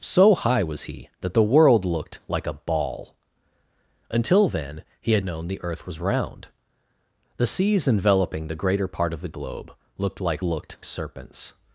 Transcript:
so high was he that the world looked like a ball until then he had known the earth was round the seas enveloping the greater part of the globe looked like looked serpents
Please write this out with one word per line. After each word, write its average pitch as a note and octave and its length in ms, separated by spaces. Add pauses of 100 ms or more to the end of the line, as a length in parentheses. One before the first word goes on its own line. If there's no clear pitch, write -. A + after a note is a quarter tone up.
so G3 320
high A#2 300
was D#2 200
he C#2+ 260 (120)
that F#2 140
the A2+ 80
world A#2+ 420
looked E2 420
like E2+ 200
a D2+ 60
ball C#2 640 (920)
until E3+ 400
then D2+ 340 (160)
he - 120
had G#2 120
known E2+ 240
the F#2 140
earth E2+ 240
was E2 140
round F2 480 (880)
the A#2+ 80
seas G3+ 400
enveloping F#2+ 600
the D#2+ 80
greater F#2+ 320
part E2+ 260
of D#2+ 80
the E2+ 80
globe C2 440 (240)
looked G2 240
like E2+ 240
looked E2 420
serpents - 680 (220)